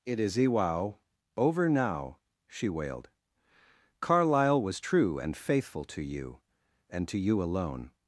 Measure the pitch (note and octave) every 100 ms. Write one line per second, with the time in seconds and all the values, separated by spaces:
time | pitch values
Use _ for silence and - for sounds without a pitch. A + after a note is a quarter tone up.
0 | - A#2 G#2 G#2 C3 A2+ F2+ E2 G#2 G2+
1 | _ _ _ - C#3 E3 E3+ C#3+ A#2+ D#2
2 | C2+ C2 _ _ _ - A2+ D#2+ D2 B1
3 | - _ _ _ _ _ _ _ _ _
4 | - F3 E3 C#3+ C#3 C#3+ G2 F#2 - F3+
5 | G#2 C#2+ D2 D2+ - C#3 - D#2+ C#2+ -
6 | D2 C#2+ C2 B1+ _ _ _ _ _ F2+
7 | F2 G#2 G2 A2 F2 F#2 E2+ C2 B1 _